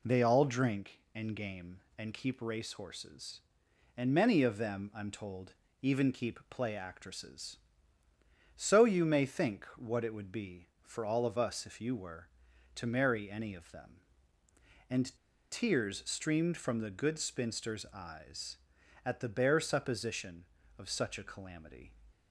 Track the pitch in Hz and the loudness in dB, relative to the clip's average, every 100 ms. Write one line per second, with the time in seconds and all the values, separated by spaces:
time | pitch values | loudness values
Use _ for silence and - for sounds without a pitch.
0 | 113 123 117 123 147 120 131 101 98 - | 4 6 8 8 6 4 2 2 -8 -18
1 | _ 110 110 107 101 92 87 90 _ - | _ -6 -4 -4 -6 -8 -12 -16 _ -8
2 | 110 104 135 123 113 104 90 - 92 - | -8 -4 -4 -2 -4 -4 -6 -10 -12 -12
3 | - 71 - - _ _ _ _ _ - | -14 -14 -14 -14 _ _ _ _ _ -2
4 | 127 147 226 185 123 104 110 98 101 110 | 4 6 6 8 6 2 -2 -4 -8 -6
5 | 104 - 104 92 92 _ _ _ 131 139 | -8 -8 -10 -10 -14 _ _ _ 0 4
6 | 135 123 117 - - - 120 104 92 - | 2 2 -6 -6 -16 -4 -4 -4 -8 -12
7 | 95 - - 67 - - _ _ _ _ | -12 -12 -14 -14 -14 -14 _ _ _ _
8 | _ _ _ _ _ - - 202 240 180 | _ _ _ _ _ -8 6 8 8 6
9 | 160 147 135 - 139 98 - - 117 120 | 4 4 2 0 -2 -2 -12 -12 -2 -2
10 | 113 107 98 107 98 90 87 _ - - | -2 -6 -8 -8 -10 -12 -20 _ -12 -6
11 | 107 117 120 104 113 - - - 113 123 | 0 2 2 2 0 -2 -10 -8 -4 -4
12 | 92 82 - _ - - _ - 120 123 | -6 -12 -16 _ -20 -20 _ -6 -2 2
13 | 135 113 101 104 110 90 - 85 62 - | 2 2 -4 -6 -6 -8 -14 -18 -18 -20
14 | _ _ _ _ _ _ _ - _ 127 | _ _ _ _ _ _ _ -20 _ 0
15 | 127 - _ _ _ - 240 151 104 98 | 0 -6 _ _ _ -2 4 4 2 -4
16 | - - 156 156 170 165 - 113 110 95 | -6 -4 2 2 2 0 -2 -2 -2 0
17 | 143 156 - - 117 - 117 107 - 101 | 0 0 -4 -2 -2 -4 -6 -6 -10 -12
18 | 87 78 76 - - - _ _ _ - | -12 -12 -14 -12 -10 -12 _ _ _ -8
19 | 127 - 123 104 131 156 156 143 - 113 | -6 -4 -4 2 4 4 2 -2 0 -2
20 | 117 - 98 85 87 _ _ - 98 - | -2 -6 -8 -16 -20 _ _ -18 -8 -4
21 | 120 - 95 - 95 87 76 64 - - | -4 -4 -10 -14 -12 -14 -16 -18 -20 -20
22 | - _ _ | -20 _ _